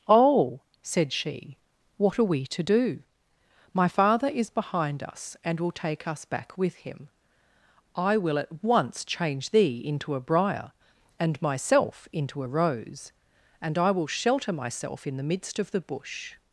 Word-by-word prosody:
"Oh," 215 - +7 0.2
said 160 -7 0
she, 150 -2 -4 0.4
"what 200 -1 +2
are 235 - +6
we 160 -11 +1
to 175 - -3
do? 220 +8 +2 0.7
My 185 -1 +4
father 215 +8 +4
is 240 -7 -1
behind 160 -10 -2
us, - - -11
and 165 -1 -2
will 175 0 -1
take 155 -2 -5
us 160 -2 -6
back - - -7
with 185 -2 0
him. - - -14 0.9
I 195 +4 +3
will 165 -8 0
at 160 +1 -8
once 235 0 +2
change 140 -6 -3
thee 180 - +5
into 145 -1 -3
a - - -2
briar, 165 +9 +1 0.5
and 160 -5 0
myself 150 - +2
into 145 -4 -4
a 130 - -5
rose, 150 -4 -2 0.5
and 160 +1 -3
I 180 +3 +5
will 175 -6 0
shelter 240 - +1
myself 125 -7 -6
in 140 -2 -5
the 135 - -6
midst 180 +8 -4
of 200 -2 -2
the 200 -2 -1
bush." 485 - -9
170 Hz, 165 wpm, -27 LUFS, 145-205 Hz, 0.9 s, Oh